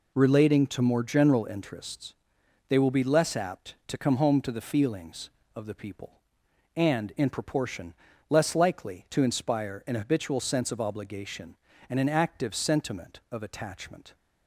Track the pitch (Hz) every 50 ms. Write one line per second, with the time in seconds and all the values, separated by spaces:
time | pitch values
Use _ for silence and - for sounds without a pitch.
0 | _ _ _ 131 135 131 139 143 151 151 147 143 139 131 - - 123 123 120 120
1 | 120 117 - 147 147 147 135 117 104 - 104 101 92 - 87 85 - - - _
2 | - - _ _ _ _ _ _ _ _ _ _ _ _ 139 135 135 131 127 135
3 | 127 131 143 160 165 - - 117 101 90 95 _ _ - - _ _ - - -
4 | - 143 131 120 156 147 143 139 - - 117 113 - - - 147 143 127 107 92
5 | 82 82 - - - - _ _ _ _ _ 117 107 107 101 - - 104 - -
6 | - - _ _ _ _ _ _ _ _ _ _ _ _ _ 160 170 160 135 113
7 | 107 101 - - 147 127 - - - - - 143 127 117 - - 87 87 - _
8 | _ _ _ _ _ _ 143 156 151 - - 165 170 185 170 - - 104 92 87
9 | _ _ - 151 135 123 - - - - 120 110 107 101 98 98 _ - 123 110
10 | 101 - 156 156 - - 143 127 - - - 131 117 - 123 107 117 104 101 107
11 | 101 98 104 98 101 - - - 87 82 - _ _ _ _ _ - _ 127 131
12 | 135 143 151 156 170 - _ _ 135 110 - - - - 156 151 - - 110 87
13 | 82 - - - _ _ - 110 107 101 - - 117 101 90 - - - - -
14 | - - _ _ _ _ _ _ _